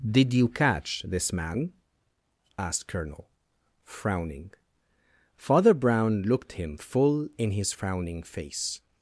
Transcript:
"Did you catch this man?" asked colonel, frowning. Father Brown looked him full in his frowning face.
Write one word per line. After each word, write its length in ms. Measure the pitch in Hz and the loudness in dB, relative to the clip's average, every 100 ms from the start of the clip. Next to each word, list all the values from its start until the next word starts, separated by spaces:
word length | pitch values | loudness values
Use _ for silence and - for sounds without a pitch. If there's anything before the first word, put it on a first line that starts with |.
| 113 | 4
"Did 240 | 120 131 | 4 4
you 140 | 123 120 | 4 2
catch 560 | - 147 87 - - - | 4 2 2 -4 -10 -4
this 240 | 90 - | -2 -2
man?" 420 | 90 82 92 170 _ _ _ _ _ _ _ _ - | -2 -4 -4 -6 _ _ _ _ _ _ _ _ -8
asked 300 | 90 - - | -6 -6 -6
colonel, 420 | 95 78 73 _ _ _ _ _ _ | -6 -6 -12 _ _ _ _ _ _
frowning. 680 | - - 110 92 82 69 90 - _ _ _ _ _ _ _ _ | -20 -6 -4 -2 -4 -10 -16 -20 _ _ _ _ _ _ _ _
Father 380 | - 147 220 | 2 6 6
Brown 480 | 160 123 113 110 104 | 6 4 4 2 2
looked 300 | 101 123 - | 2 0 -2
him 260 | - 82 73 | -8 -8 -8
full 500 | - 127 143 147 147 - | -4 2 2 2 -4 -4
in 140 | 113 | -2
his 200 | 98 98 | -2 -4
frowning 520 | - 98 92 85 85 | -4 -4 -2 -4 -8
face. 580 | 80 - 73 - - - _ _ | -10 -10 -10 -8 -8 -10 _ _